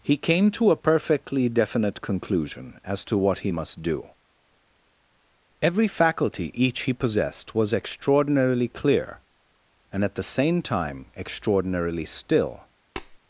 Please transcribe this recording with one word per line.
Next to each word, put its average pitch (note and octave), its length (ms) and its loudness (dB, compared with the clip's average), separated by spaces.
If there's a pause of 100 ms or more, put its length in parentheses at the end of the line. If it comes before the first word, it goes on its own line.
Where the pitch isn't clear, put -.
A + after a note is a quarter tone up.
He - 160 0
came F#3 340 2
to A3 200 4
a D#3 60 4
perfectly D3 680 0
definite A2+ 540 0
conclusion D#2 840 -4
as G2 220 -6
to G#2+ 120 0
what F#2+ 220 2
he G2+ 120 -2
must E2 320 -6
do. D#2+ 280 -2 (1500)
Every F#3 260 2
faculty D3 680 0
each B2+ 280 0
he B2+ 120 -2
possessed G#2 600 -2
was A2 200 2
extraordinarily C3 960 2
clear, - 500 0 (720)
and G2 120 -2
at G2+ 120 -2
the G2+ 80 -4
same E3 380 0
time D2 540 -4
extraordinarily F2+ 920 -2
still. - 640 -2 (600)